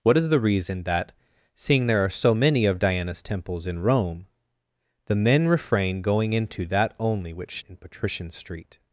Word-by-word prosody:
What 115 +6 +6
is 160 0 +2
the 155 -2 +4
reason 95 -5 -1
that, 85 0 -2 0.4
seeing 135 -4 +1
there 110 -4 +3
are 95 - +1
so 115 +5 +2
many 125 0 +3
of 95 -3 +1
Diana's 90 -3 -1
temples 90 -2 -7
in 85 -1 -6
Rome, 100 -8 +1 0.8
the 105 - -1
men 125 +10 +4
refrain 95 - +1
going 110 +3 0
into 110 -4 -3
that 100 +5 0
only 105 -7 -3
which 90 +2 -9
in - - -18
Patrician 85 -2 -7
Street? 85 -1 -14
100 Hz, 175 wpm, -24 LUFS, 90-115 Hz, 0.8 s, What